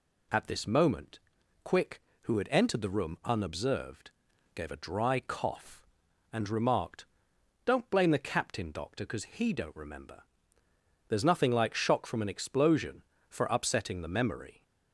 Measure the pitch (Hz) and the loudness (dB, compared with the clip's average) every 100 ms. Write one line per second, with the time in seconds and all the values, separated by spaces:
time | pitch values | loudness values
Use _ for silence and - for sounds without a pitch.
0 | _ _ _ 110 - 110 - 123 123 80 | _ _ _ -4 -2 -6 0 2 4 2
1 | - - _ _ _ _ - 185 - - | -8 -20 _ _ _ _ 0 0 0 -10
2 | _ _ - 110 95 147 240 120 104 101 | _ _ -4 -2 4 6 6 2 0 0
3 | 80 80 - 113 95 82 127 110 65 - | -2 -4 0 0 0 -2 0 0 -4 -14
4 | - _ _ _ _ - 80 71 - 92 | -20 _ _ _ _ -10 -8 -8 -6 -2
5 | 120 131 - - 107 - - - _ _ | 0 0 -2 -4 -4 -4 -16 -20 _ _
6 | _ _ _ 113 98 110 120 117 82 - | _ _ _ -8 -4 0 2 0 -2 -12
7 | - _ _ _ _ _ - 254 - 190 | -20 _ _ _ _ _ 0 0 2 2
8 | 180 143 - 175 - - 82 76 71 - | 4 2 0 -4 -2 -8 -8 -8 -12 -10
9 | 101 113 - - 233 165 78 78 76 73 | -8 -8 -10 -4 -4 -2 -8 -12 -14 -14
10 | 67 - _ _ _ _ _ _ _ _ | -16 -20 _ _ _ _ _ _ _ _
11 | _ 107 139 175 135 120 113 - - 147 | _ 0 2 2 2 2 2 0 2 2
12 | - 117 101 90 - 127 151 151 73 - | 2 -4 -4 -6 -4 2 4 4 0 -12
13 | _ _ _ - 113 117 - 117 - 92 | _ _ _ -4 0 0 0 -2 -2 -6
14 | 80 98 123 65 65 - _ _ _ | -2 0 0 -2 -12 -20 _ _ _